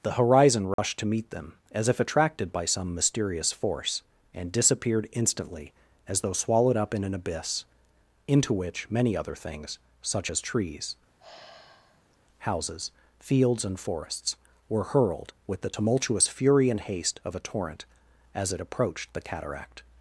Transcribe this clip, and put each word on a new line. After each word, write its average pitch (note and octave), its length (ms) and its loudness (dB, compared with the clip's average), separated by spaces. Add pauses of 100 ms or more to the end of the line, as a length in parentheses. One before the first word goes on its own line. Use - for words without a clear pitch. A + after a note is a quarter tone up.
The G#2+ 100 0
horizon B2 520 6
rushed G2 340 -2
to A2 60 -4
meet A2 240 -2
them, D#2 280 -12 (140)
as A2 160 0
if B2 120 2
attracted B2 520 2
by F2 140 -4
some F2+ 300 -2
mysterious F2 560 0
force, - 500 -4 (320)
and F2+ 180 -8
disappeared A2+ 600 2
instantly E2+ 640 -4 (340)
as - 140 -2
though G2 120 -2
swallowed A#2 420 4
up G#2+ 200 -2
in G2+ 80 -2
an F#2+ 100 -4
abyss, F2 520 -6 (600)
into C#3 240 4
which F2+ 380 -4
many A2+ 260 2
other D2+ 200 -6
things, D2+ 420 -12 (240)
such - 300 -4
as D#2+ 100 -4
trees, - 560 -4 (1400)
houses, E2 540 -6 (260)
fields B2 460 2
and F#2+ 160 -4
forests, - 560 -6 (320)
were G#2+ 160 0
hurled G2+ 480 2 (120)
with F#2+ 160 -4
the - 100 -4
tumultuous A2 580 2
fury C3+ 420 4
and G#2+ 120 0
haste - 440 -6
of F2 100 -6
a F#2 60 -6
torrent E2 460 -6 (480)
as F#2+ 180 -2
it F2 80 -4
approached - 540 -4
the F2+ 80 -8
cataract. D2 600 -10 (180)